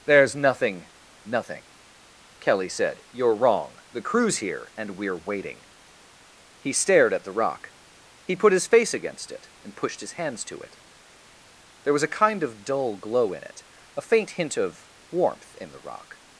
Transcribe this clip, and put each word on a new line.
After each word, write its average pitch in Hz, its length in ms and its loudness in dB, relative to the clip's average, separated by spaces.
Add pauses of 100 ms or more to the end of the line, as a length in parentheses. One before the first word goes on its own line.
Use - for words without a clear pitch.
"There's 139 300 6
nothing 123 540 0 (340)
nothing" 110 440 -6 (720)
Kelly 95 300 0
said. - 420 -4
"You're 120 240 2
wrong. 101 460 0 (100)
The 120 80 -8
Crew's 226 380 0
here 80 360 -8
and 104 180 -8
we're 95 260 -4
waiting." 87 480 -8 (920)
He 135 140 -6
stared 139 400 6
at 92 120 -2
the 95 80 -10
rock. 98 420 -2 (500)
He 185 120 -2
put 190 180 6
his 180 120 0
face 233 280 4
against 85 360 -8
it - 200 -16 (120)
and - 140 -16
pushed - 240 -6
his 104 120 -14
hands 143 340 -8
to - 160 -14
it. - 160 -20 (1040)
There 143 100 0
was 147 100 2
a 156 140 -4
kind 214 260 2
of 110 220 -8
dull 131 320 -2
glow 104 380 0
in 73 80 -12
it, - 240 -20 (320)
a - 40 -8
faint 214 280 2
hint 165 260 -4
of 95 340 -4 (200)
warmth 165 460 -2
in 78 160 -14
the 67 80 -18
rock. - 400 -16 (180)